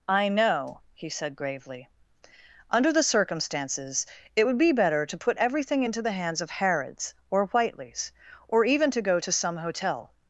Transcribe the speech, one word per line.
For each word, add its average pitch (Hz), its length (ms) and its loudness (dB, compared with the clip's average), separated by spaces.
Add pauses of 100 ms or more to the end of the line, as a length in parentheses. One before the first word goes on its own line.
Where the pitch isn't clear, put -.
"I 202 200 2
know," 196 520 0 (140)
he 160 140 -10
said 147 260 -6
gravely. 135 520 -10 (840)
"Under 262 200 4
the 311 120 4
circumstances, 143 1040 -2 (280)
it 214 100 6
would 247 120 2
be 320 160 4
better 165 320 4
to 165 140 -8
put - 180 0
everything 269 480 0
into 226 220 -2
the 214 100 -2
hands 170 260 -4
of 165 120 -8
Harrod's 170 640 -2 (160)
or 196 160 2
Whiteley's, 202 640 -4 (360)
or 226 160 2
even 285 280 2
to 233 100 -2
go 185 180 2
to 175 140 -4
some 170 240 -2
hotel." 165 560 -6 (180)